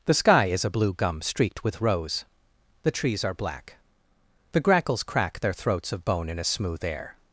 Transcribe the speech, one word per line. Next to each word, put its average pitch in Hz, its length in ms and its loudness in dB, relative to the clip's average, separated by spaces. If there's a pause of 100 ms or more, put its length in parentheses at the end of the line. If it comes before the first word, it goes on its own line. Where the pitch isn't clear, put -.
The 160 100 4
sky 160 320 6
is 90 180 0
a 101 60 0
blue 104 240 2
gum 85 280 -2
streaked - 440 -2
with 107 160 -2
rose. 90 440 -2 (580)
The 160 80 2
trees 110 340 -4
are 95 100 -2
black. 78 440 -8 (760)
The 160 80 4
grackles 170 420 2
crack - 380 -2
their 98 120 0
throats - 380 -2
of 92 140 -8
bone 85 240 0
in 85 100 -6
a 85 60 -6
smooth 87 400 -4
air. - 340 -8 (140)